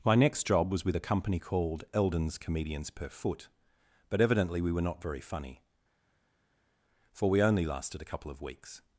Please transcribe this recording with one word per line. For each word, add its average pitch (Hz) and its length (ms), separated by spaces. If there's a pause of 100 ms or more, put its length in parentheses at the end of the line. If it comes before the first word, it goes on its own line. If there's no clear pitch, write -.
My 110 120
next 135 320
job 92 240
was 95 120
with 90 140
a 85 40
company 95 380
called, 82 540
"Eldon's 85 460
Comedians 78 520
per - 200
foot - 400 (580)
but 104 140
evidently 98 380
we 87 120
were 85 100
not 85 180
very 76 200
funny, 67 420 (1500)
for 98 200
we 101 100
only 104 240
lasted 71 340
a 73 60
couple - 240
of 69 120
weeks. - 400 (160)